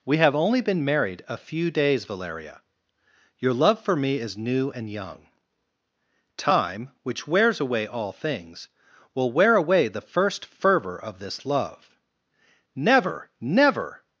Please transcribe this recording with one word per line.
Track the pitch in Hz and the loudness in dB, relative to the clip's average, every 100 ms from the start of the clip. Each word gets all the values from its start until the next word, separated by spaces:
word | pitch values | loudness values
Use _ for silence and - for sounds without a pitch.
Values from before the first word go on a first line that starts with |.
"We | - 156 | 0 4
have | 160 | 4
only | 143 180 254 | 4 2 0
been | 214 185 | 0 0
married | 139 147 104 90 - | 0 0 -2 -6 -10
a | 120 | -12
few | - 156 170 | -8 -4 -2
days, | 156 143 131 | 2 2 0
Valeria. | 98 95 90 80 76 71 _ _ _ _ _ _ _ _ | -2 -8 -8 -10 -12 -18 _ _ _ _ _ _ _ _
Your | 127 | -2
love | 123 165 220 | 4 2 2
for | - | 0
me | 165 135 139 | 0 0 -2
is | 113 98 | -6 -6
new | 113 131 135 | -2 -2 -2
and | 123 113 | -6 -8
young. | 104 95 73 _ _ _ _ _ _ _ _ _ _ _ - | -8 -10 -14 _ _ _ _ _ _ _ _ _ _ _ -4
Time, | - 170 90 101 127 _ | 0 0 0 -8 -12 _
which | 127 120 - | -8 -8 -2
wears | 180 226 202 | 2 2 0
away | 135 117 | -2 -2
all | 107 120 101 | -2 -4 -6
things, | - 156 120 85 82 - _ _ _ _ | -6 -6 -6 -10 -18 -20 _ _ _ _
will | 131 127 | -2 0
wear | 131 214 | 4 4
away | 220 156 185 117 | 4 4 2 2
the | 104 | -2
first | - - 196 - | -2 0 0 -2
fervor | - _ 190 180 92 87 | -14 _ 2 2 0 -8
of | 110 95 | -10 -10
this | 98 - | -12 -10
love." | 131 139 87 - _ _ _ _ _ _ _ _ _ | -2 -2 -2 -8 _ _ _ _ _ _ _ _ _
"Never! | 131 165 262 175 80 - _ | -2 4 4 2 -8 -14 _
never!" | 117 196 285 151 76 - _ _ | 0 4 4 2 -6 -10 _ _